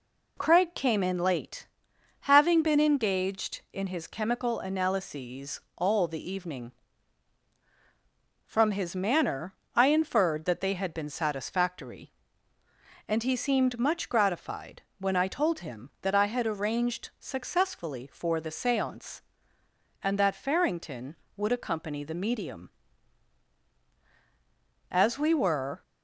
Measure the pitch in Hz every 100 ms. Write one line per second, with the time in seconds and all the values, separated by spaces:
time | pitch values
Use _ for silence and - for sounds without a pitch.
0 | _ _ _ _ - 339 339 - 262 214
1 | 185 180 180 175 - - - _ _ _
2 | _ _ - 285 294 339 311 302 302 285
3 | 208 190 185 190 - - _ - 196 180
4 | - - 220 240 240 233 190 190 185 190
5 | 185 143 123 131 139 - _ - 180 214
6 | 170 156 - 190 175 135 117 _ _ _
7 | _ _ _ _ _ _ _ _ _ _
8 | _ _ _ _ _ 220 214 196 170 185
9 | 185 180 226 135 180 _ _ - 269 311
10 | 311 233 180 156 160 170 196 180 185 160
11 | 151 - 156 135 - 185 180 - 127 120
12 | - _ _ _ _ _ _ _ - -
13 | - 220 233 254 - 269 254 233 254 339
14 | - 233 202 170 - 92 80 - _ _
15 | 190 190 190 - 311 330 165 110 120 _
16 | 190 202 202 240 226 208 208 233 240 -
17 | - _ - 269 - 349 381 - 165 131
18 | 135 - 170 160 160 - 247 233 147 175
19 | - - _ _ _ _ _ _ _ _
20 | 196 196 202 - - 320 330 175 - 127
21 | 127 - _ - 208 240 - 160 160 147
22 | 143 165 208 233 160 92 92 _ _ _
23 | _ _ _ _ _ _ _ _ _ _
24 | _ _ _ _ _ _ _ _ _ 180
25 | 220 269 302 320 196 147 135 170 _ _